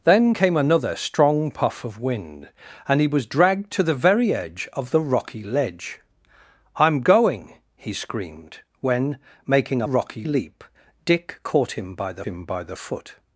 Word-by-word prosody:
Then 230 +2 +6
came 190 -6 +3
another 150 +3 +2
strong 150 0 +2
puff - - -3
of 110 -2 -9
wind, 95 - -6 0.4
and 140 +1 +3
he 150 - +4
was 145 -5 0
dragged 190 - +3
to 190 - +2
the 160 -3 +1
very 205 - +4
edge 85 +2 -6
of 130 -2 -6
the 160 - +4
rocky 125 -6 -2
ledge! 105 -6 -4 0.8
"I'm 155 -2 +4
going!" 215 - +4 0.2
he - - -9
screamed, 440 - -9 0.2
when, 130 +2 -1 0.3
making 135 -2 +2
a - - -2
rocky 115 -2 -2
leap, 145 -4 -4 0.4
Dick 170 0 0
caught 140 -5 +1
him 95 -4 -8
by 95 +1 -6
the 95 +2 -11
him 90 -3 -8
by - - -6
the - - -11
foot. - - -10
140 Hz, 165 wpm, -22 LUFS, 115-160 Hz, 0.8 s, Then